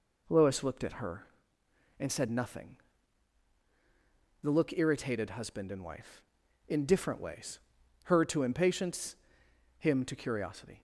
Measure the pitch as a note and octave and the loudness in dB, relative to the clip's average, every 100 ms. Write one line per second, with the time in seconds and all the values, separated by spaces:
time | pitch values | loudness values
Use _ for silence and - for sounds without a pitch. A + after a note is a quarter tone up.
0 | _ _ - E3 D3 C3 C3+ - A#2 - | _ _ 2 6 6 4 -4 -4 -6 -6
1 | G2 E2+ - _ _ _ _ _ _ - | -8 -8 -16 _ _ _ _ _ _ -8
2 | C#3+ - A#2+ A#2+ A#2+ - G2 B2 _ _ | -6 -2 -2 -2 -4 -8 -14 -20 _ _
3 | _ _ _ _ _ _ _ _ _ _ | _ _ _ _ _ _ _ _ _ _
4 | _ _ _ _ D3 D3+ D3+ - D#3+ C#3+ | _ _ _ _ 2 2 2 2 2 2
5 | C3+ A#2 G#2 G#2+ A2 - F#2+ F#2+ E2+ D#2 | 0 -2 -4 -6 -8 -8 -8 -8 -10 -12
6 | - - _ _ _ _ - D3+ C#3+ F#3 | -16 -20 _ _ _ _ -2 -2 4 2
7 | - A#2 E2+ D#2+ - - _ _ _ _ | 2 -4 -8 -10 -14 -16 _ _ _ _
8 | - E3+ D#3+ D#3 B2+ B2+ F3+ - F3+ - | 2 4 4 2 0 2 2 2 -6 -6
9 | - - _ _ _ _ _ _ D#3+ C3+ | -10 -12 _ _ _ _ _ _ 2 2
10 | B2+ C3+ C3 G#2+ F#2 - - - | 0 -6 -4 -4 -4 -8 -18 -20